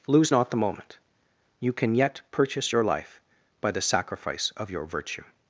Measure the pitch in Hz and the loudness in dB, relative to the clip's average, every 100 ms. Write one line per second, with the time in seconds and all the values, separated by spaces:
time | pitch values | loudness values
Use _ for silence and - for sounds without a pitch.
0 | - 147 156 131 120 117 104 - - - | 6 4 6 2 2 0 -2 -4 -14 -20
1 | _ _ _ _ _ _ 123 123 117 113 | _ _ _ _ _ _ -4 0 2 4
2 | 139 - _ - 135 139 - 120 107 76 | 2 -2 _ 0 0 0 -2 0 2 -2
3 | - - _ _ _ _ 104 95 - 92 | -4 -20 _ _ _ _ -4 -2 0 -2
4 | - - - 69 - - 104 87 78 80 | -2 -10 -8 -6 -8 -8 -8 -8 -6 -8
5 | - - - _ | -8 -14 -16 _